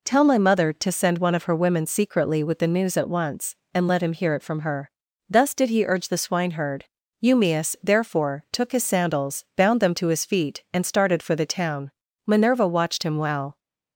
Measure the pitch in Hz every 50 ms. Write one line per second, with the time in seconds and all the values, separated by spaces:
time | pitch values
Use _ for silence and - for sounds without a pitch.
0 | _ - 247 277 294 285 269 214 196 190 196 185 165 156 156 _ - 185 175 -
1 | - 180 175 170 180 175 175 170 - - 170 160 175 175 175 160 160 - - -
2 | 208 _ - 180 151 - 156 156 147 156 160 _ 165 165 170 185 190 185 - 165
3 | 139 - 170 175 165 147 131 - - - - _ _ _ _ 180 180 175 180 175
4 | 180 165 165 - 190 165 151 143 - - 160 156 147 160 143 139 139 _ _ _
5 | _ _ _ _ _ _ 190 220 277 285 - - 262 226 226 226 202 - 190 185
6 | - - 185 170 - - 180 175 180 180 165 160 151 143 139 135 - _ _ _
7 | _ _ _ _ - 240 262 247 208 170 160 156 160 - - _ - - 202 220
8 | 226 - - 165 151 143 139 147 _ _ - - 247 247 - 247 - - 208 180
9 | 175 165 151 143 139 139 - - - _ _ - 185 208 240 233 208 175 170 -
10 | 185 165 160 - - - 208 185 156 139 - - _ _ - 180 185 - - 208
11 | 196 190 180 165 - - 165 151 160 - - - 175 160 147 139 139 139 _ _
12 | _ _ _ _ _ - 208 214 220 233 254 247 208 175 170 170 170 170 - -
13 | - 165 151 151 156 151 147 143 139 143 - _ _ _ _ _ _ _ _